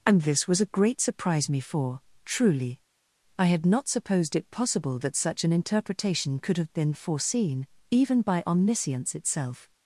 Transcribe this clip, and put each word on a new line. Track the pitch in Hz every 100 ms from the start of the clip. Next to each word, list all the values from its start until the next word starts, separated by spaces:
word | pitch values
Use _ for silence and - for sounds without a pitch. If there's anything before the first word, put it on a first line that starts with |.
And | - 196
this | 151 143 -
was | 180
a | 208
great | 190 208 254
surprise | - - 185 156 143
me | 139
for, | - 160 131 131 _ -
truly, | - - 233 139 127 127 _ _ _ _ _ -
I |
had | 175 175
not | 175 226 -
supposed | 240 - 185 160
it | 160 -
possible | - 247 196 143 123
that | 135
such | - 175 -
an | 165
interpretation | 170 - 214 214 190 202 170 139 135
could | - 170
have | 160
been | 165 151
foreseen, | 147 - 147 - 247 190 131 135 - _
even | 240 269 247
by | 214 175
Omniscience | 170 175 196 233 - 127 -
itself. | 151 - 160 127 123 - _